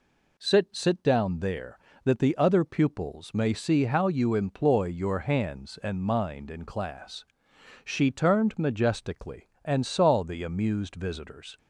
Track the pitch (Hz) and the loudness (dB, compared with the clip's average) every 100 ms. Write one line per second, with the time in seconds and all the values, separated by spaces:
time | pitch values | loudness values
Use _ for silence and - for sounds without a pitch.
0 | _ _ _ _ - 202 196 - 180 180 | _ _ _ _ 4 4 2 -2 0 2
1 | - 123 98 87 95 82 64 - _ - | 2 2 2 0 -2 -4 -8 -16 _ -4
2 | 131 127 139 156 160 185 160 - 151 - | 0 2 2 4 4 4 0 0 0 0
3 | 78 76 - 107 110 110 - 151 127 151 | -10 -10 -6 -2 0 -2 0 2 2 0
4 | 190 143 120 110 98 - 147 120 90 87 | 0 0 2 2 -2 0 2 4 2 -2
5 | 98 95 107 143 92 67 69 - 104 95 | -2 -2 0 -2 -2 -6 -14 -10 -6 -2
6 | 95 117 92 71 71 82 85 107 92 67 | 0 0 -2 -8 -12 -12 -8 -8 -8 -10
7 | - - _ _ _ _ - - - - | -16 -18 _ _ _ _ -20 -20 -12 0
8 | 139 - 160 208 220 - 151 107 117 113 | 0 2 2 4 2 0 -2 2 0 0
9 | - - - 62 _ _ - 139 127 - | -8 -10 -12 -14 _ _ -2 -2 0 4
10 | 170 120 85 85 85 87 110 104 98 85 | 4 4 0 -6 -4 -2 0 0 -4 -6
11 | 92 80 78 69 - - | -6 -6 -12 -16 -18 -20